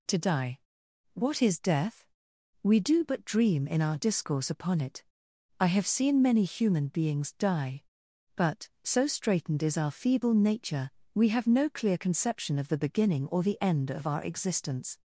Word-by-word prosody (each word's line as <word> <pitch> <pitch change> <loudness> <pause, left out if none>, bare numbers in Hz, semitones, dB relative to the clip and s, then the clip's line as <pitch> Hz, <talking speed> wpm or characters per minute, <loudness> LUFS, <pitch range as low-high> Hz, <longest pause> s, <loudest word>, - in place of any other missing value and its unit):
To 195 - +2
die! 140 -8 -2 0.5
what 280 +4 -2
is 205 -9 +3
death? 185 +5 -1 0.6
We 215 +2 +6
do 315 - +3
but 270 -4 -5
dream 205 -11 +2
in 160 +1 0
our 155 0 0
discourse 150 -7 0
upon 165 0 -2
it. 130 - -8 0.6
I 185 - +4
have 195 +2 +2
seen 270 0 +4
many 235 -5 +5
human 175 -5 0
beings 150 -1 -2
die; 145 -9 -2 0.5
but, - - -1
so 255 +3 +3
straitened 165 - 0
is 155 +1 0
our 150 -2 -1
feeble 250 - +1
nature, 205 - +1 0.2
we 225 +1 +5
have 240 +1 -1
no 270 +6 +4
clear 205 -9 -1
conception 180 -3 0
of 140 - -5
the 155 - -1
beginning 150 -1 0
or 175 +2 -1
the 205 0 0
end 155 -9 0
of 140 +3 -7
our 150 0 -2
existence. 165 -7 -3
180 Hz, 165 wpm, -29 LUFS, 150-220 Hz, 0.6 s, We